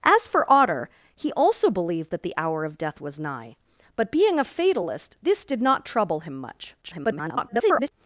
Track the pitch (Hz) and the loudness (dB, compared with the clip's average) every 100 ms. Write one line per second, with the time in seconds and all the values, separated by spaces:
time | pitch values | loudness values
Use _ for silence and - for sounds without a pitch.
0 | 294 440 - 349 - 277 247 139 117 _ | 4 4 4 0 4 4 4 0 -6 _
1 | _ _ 302 - 330 453 415 185 170 165 | _ _ -6 2 2 4 2 2 -2 -4
2 | 160 170 170 - 160 160 156 151 156 - | -4 -6 -4 -4 -2 -2 -4 -6 -8 -6
3 | 147 143 151 131 113 110 _ _ _ - | -12 -8 -8 -8 -14 -20 _ _ _ -4
4 | 220 302 415 320 254 - 370 294 170 107 | -2 4 4 4 -2 0 2 2 -2 -6
5 | - - - 403 - 262 254 269 - 233 | -10 -4 0 0 -2 0 2 0 0 -2
6 | 190 156 160 135 127 - - _ - 170 | 0 -2 -4 -12 -12 -16 -20 _ -16 -6
7 | 143 147 262 - - 214 415 320 277 _ | -4 -4 -6 -6 -2 0 2 0 -4 _